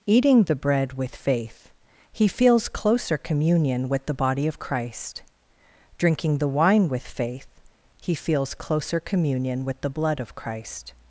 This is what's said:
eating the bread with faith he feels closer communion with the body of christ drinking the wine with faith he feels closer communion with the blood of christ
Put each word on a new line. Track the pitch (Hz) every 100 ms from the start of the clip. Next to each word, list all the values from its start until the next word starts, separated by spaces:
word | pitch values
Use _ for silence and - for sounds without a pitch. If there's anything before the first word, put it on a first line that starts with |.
| -
eating | 226 277 254
the | 180
bread | 139 143 139 135
with | 131 131
faith | - - 123 113 - - _ _ _ _
he | - 214
feels | - 247 240 -
closer | - 214 202 - 151
communion | - 147 156 170 147 123 127
with | 135 -
the |
body | 135 135 131 151
of | -
christ | - 131 120 - - - - _ _ _ _ _ _ -
drinking | 170 160 156 143
the | 143
wine | 139 165 214 175
with | 127
faith | - - 120 123 - _ - _ _ _
he | -
feels | 165 - 151 135
closer | - - 156 - 165
communion | - 185 156 131 131 127
with | 131 131
the | 143
blood | 139 156 147
of | 123
christ | - 117 113 110 - - - _